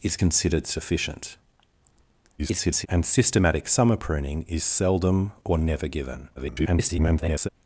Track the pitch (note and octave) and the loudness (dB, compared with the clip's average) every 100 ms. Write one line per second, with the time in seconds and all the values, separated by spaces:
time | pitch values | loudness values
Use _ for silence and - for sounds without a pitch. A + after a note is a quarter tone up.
0 | G2+ - F2+ - B2 D#2 - - - F2 | -4 0 2 2 2 0 -2 -8 -2 -2
1 | - - - - _ _ _ _ _ _ | -2 -8 -14 -18 _ _ _ _ _ _
2 | _ _ _ - D2+ - F2+ - - F2 | _ _ _ -8 -4 0 0 -2 0 0
3 | - - - G#2+ F2+ D#2 - - A#2 G#2+ | 2 2 2 4 4 2 -2 2 4 2
4 | - D2+ C#2 D2+ - D#2+ - - F#2 F#2+ | 0 -2 -2 -6 -4 -4 -4 0 2 2
5 | F#2 F#2+ G2+ - - E2 D#2+ D2+ D2+ D2 | 2 2 0 -6 -2 2 2 0 -2 -4
6 | C2 B1+ C#2+ - C2+ - D#2+ E2+ - F2+ | -6 -10 -14 -10 -10 -2 2 2 2 0
7 | E2 E2 E2 D2+ - _ | 2 2 0 -2 -4 _